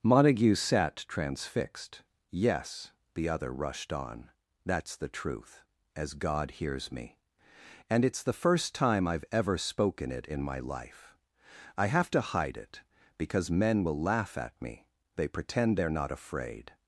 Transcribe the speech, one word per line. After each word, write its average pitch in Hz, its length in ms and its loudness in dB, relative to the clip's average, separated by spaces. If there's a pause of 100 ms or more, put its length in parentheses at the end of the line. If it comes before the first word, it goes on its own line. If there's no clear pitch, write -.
Montague 120 520 8
sat 87 520 0
transfixed. - 920 -6 (300)
"Yes," 92 580 -2 (240)
the 82 160 -2
other 71 240 -4
rushed 69 400 -6
on, 58 380 -8 (340)
"that's 87 300 -2
the 71 140 -6
truth, - 520 -8 (340)
as 73 200 -6
God 76 360 -2
hears 69 400 -6
me! 60 280 -12 (680)
And 117 160 4
it's - 200 0
the 123 100 0
first - 400 2
time 107 340 2
I've 85 240 -2
ever 98 280 2
spoken 92 520 -2
it 62 140 -8
in 71 160 -4
my 69 160 -4
life! 64 580 -10 (600)
I 98 80 2
have 156 260 2
to 143 100 4
hide 73 360 -2
it, - 240 -16 (380)
because 85 320 0
men 104 320 4
will 78 200 0
laugh 101 360 -2
at 60 240 -8
me, 58 260 -12 (300)
they 78 100 0
pretend 110 500 0
they're 85 120 0
not 73 240 -2
afraid! 60 580 -10 (180)